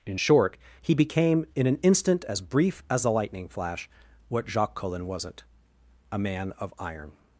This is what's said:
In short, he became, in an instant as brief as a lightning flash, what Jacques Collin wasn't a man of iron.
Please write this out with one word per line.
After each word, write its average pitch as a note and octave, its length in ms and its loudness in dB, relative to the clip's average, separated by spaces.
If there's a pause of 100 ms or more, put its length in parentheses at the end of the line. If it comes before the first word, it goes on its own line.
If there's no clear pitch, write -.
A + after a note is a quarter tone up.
In F#2+ 120 -6
short, A#2 420 4 (240)
he E3 120 0
became, D#3+ 520 2 (100)
in C3 100 2
an C3 160 2
instant F#3 460 4
as G2+ 140 -6
brief D3+ 480 0
as B2+ 140 0
a B2 60 4
lightning G2+ 380 -2
flash, F2 420 -8 (380)
what A#2 200 -4
Jacques G#2+ 260 0
Collin F2+ 320 -6
wasn't F#2 380 -10 (680)
a A2 60 -4
man F#2+ 400 -4
of G2 200 -10
iron. D#2+ 340 -12 (280)